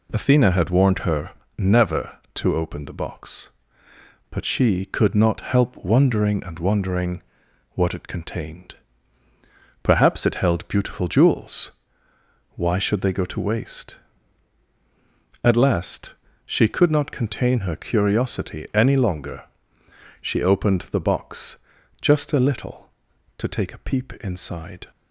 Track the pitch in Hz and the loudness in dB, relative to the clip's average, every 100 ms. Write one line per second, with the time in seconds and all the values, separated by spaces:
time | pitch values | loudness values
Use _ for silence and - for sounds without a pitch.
0 | _ 104 - 147 107 90 85 90 95 92 | _ -4 4 6 6 4 2 4 4 2
1 | 92 76 80 - _ - 95 113 98 78 | 0 -2 -4 -16 _ -2 2 4 4 0
2 | - - _ - 95 78 80 78 71 71 | -4 -14 _ -4 0 0 -2 -6 -10 -8
3 | 78 - - - - _ _ _ _ - | -8 -8 -16 -16 -16 _ _ _ _ -20
4 | - _ _ - - - 123 92 95 - | -20 _ _ -6 -4 0 2 2 -2 0
5 | 104 104 110 - - 127 123 - 113 117 | 2 4 2 0 0 0 0 -4 0 2
6 | 139 107 104 104 - 80 87 104 92 90 | 4 2 0 0 -4 -4 0 0 0 -2
7 | 90 87 _ _ _ _ _ - 87 87 | -2 -6 _ _ _ _ _ -2 0 -2
8 | - 90 - 90 78 78 - - _ _ | -8 -8 -6 -8 -8 -12 -18 -20 _ _
9 | _ _ _ _ _ _ _ _ - 87 | _ _ _ _ _ _ _ _ 2 4
10 | 143 - 95 - 92 85 - 101 - - | 4 2 -2 0 0 0 0 -2 -2 -6
11 | 90 131 170 - - - - _ _ _ | 0 4 4 2 -6 -8 -10 _ _ _
12 | _ _ _ _ _ - 87 90 - 101 | _ _ _ _ _ -2 0 0 0 0
13 | 98 92 90 - 95 113 92 - - - | 0 0 -4 -4 -4 -4 -6 -12 -14 -18
14 | _ _ _ _ _ _ _ _ _ _ | _ _ _ _ _ _ _ _ _ _
15 | _ _ _ _ 120 117 135 92 - - | _ _ _ _ 2 4 2 2 -2 -8
16 | - - _ _ - - 110 - 175 156 | -10 -20 _ _ -10 0 0 4 2 2
17 | 143 - 117 - 123 127 92 80 - 110 | -2 -4 -4 0 0 0 -2 -6 -2 2
18 | 101 104 127 - - 80 - 104 127 135 | 2 2 0 -4 -6 -8 -2 2 4 4
19 | 117 78 69 65 - _ _ _ _ - | 2 0 -8 -12 -16 _ _ _ _ -20
20 | - - - - 82 98 107 92 - 95 | -20 -12 -4 0 2 2 2 0 0 -2
21 | 90 92 - - - - _ _ _ _ | 0 -2 -4 -10 -10 -10 _ _ _ _
22 | - 147 - 139 131 - - - _ _ | 2 2 2 2 2 0 -8 -12 _ _
23 | _ _ _ - - - 95 - - 131 | _ _ _ -8 -6 -2 -4 -6 -4 -4
24 | - - 98 87 - 85 85 90 - _ | -4 -10 -8 -6 -6 -8 -10 -14 -18 _
25 | _ | _